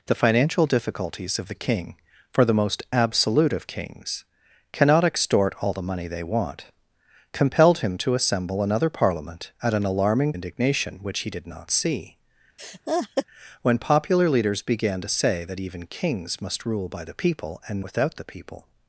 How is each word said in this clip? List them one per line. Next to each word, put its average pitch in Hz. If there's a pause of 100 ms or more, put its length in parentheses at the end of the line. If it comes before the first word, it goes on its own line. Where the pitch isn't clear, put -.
The 135
financial 123
difficulties 101
of 92
the 101
King 90 (380)
for 127
the 113
most 104
absolute 120
of -
kings - (460)
cannot 151
extort 101
all 101
the 92
money 90
they 85
want 85 (680)
compelled 160
him 92
to 127
assemble 95
another 110
Parliament 85 (120)
at 117
an 101
alarming 104
indignation 95
which 98
he -
did 85
not 82
see, - (1400)
when 120
popular 175
leaders 107
began 107
to 90
say 92
that 92
even 90
kings 104
must -
rule 104
by 85
the 82
people 90
and 101
without 120
the -
people. - (180)